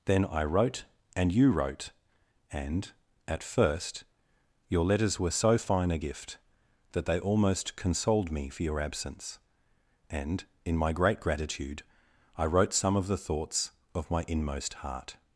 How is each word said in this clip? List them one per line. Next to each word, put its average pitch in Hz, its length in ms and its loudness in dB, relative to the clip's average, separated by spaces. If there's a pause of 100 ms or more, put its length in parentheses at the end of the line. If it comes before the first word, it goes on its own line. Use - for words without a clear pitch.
Then 95 200 4
I 80 180 -2
wrote 95 420 0 (300)
and 90 160 2
you 127 200 6
wrote, 71 400 -2 (600)
and, 76 400 -4 (360)
at 80 160 -4
first, - 600 0 (640)
your 85 160 4
letters 101 360 2
were 87 120 0
so 113 260 4
fine 92 360 2
a 80 80 0
gift - 400 -8 (540)
that 85 160 -4
they 85 120 0
almost 98 560 0
consoled 95 560 0
me 71 180 -4
for 78 140 -6
your 76 160 -2
absence, - 600 -8 (680)
and, 78 360 -4 (200)
in 82 120 0
my 80 160 2
great 90 260 2
gratitude, 73 640 -4 (540)
I 80 80 0
wrote 90 280 4
some 98 220 2
of 95 120 2
the 98 100 0
thoughts - 540 -4 (240)
of 82 160 -4
my 85 160 0
inmost 73 480 -2
heart. 65 420 -10 (200)